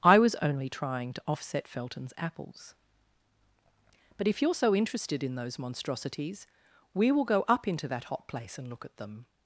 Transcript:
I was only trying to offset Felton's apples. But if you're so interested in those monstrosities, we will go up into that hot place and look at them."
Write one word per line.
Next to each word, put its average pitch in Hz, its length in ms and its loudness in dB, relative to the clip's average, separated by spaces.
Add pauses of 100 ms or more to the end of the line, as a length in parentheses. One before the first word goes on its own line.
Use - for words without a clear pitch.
I 180 140 10
was 233 180 6
only 139 340 -2
trying 127 440 -4
to - 140 -12
offset 151 400 -4
Felton's 127 500 -8
apples. - 580 -10 (1400)
But 196 100 2
if 214 140 2
you're 330 140 4
so 220 200 4
interested 180 480 -2
in 127 120 -4
those 123 240 -6
monstrosities, 139 880 -6 (460)
we 226 180 4
will 285 140 2
go 208 220 2
up 247 200 2
into 160 200 -2
that 123 180 -6
hot - 220 -8
place 120 300 -10
and 131 100 -10
look 120 180 -12
at - 120 -18
them." 107 280 -12 (200)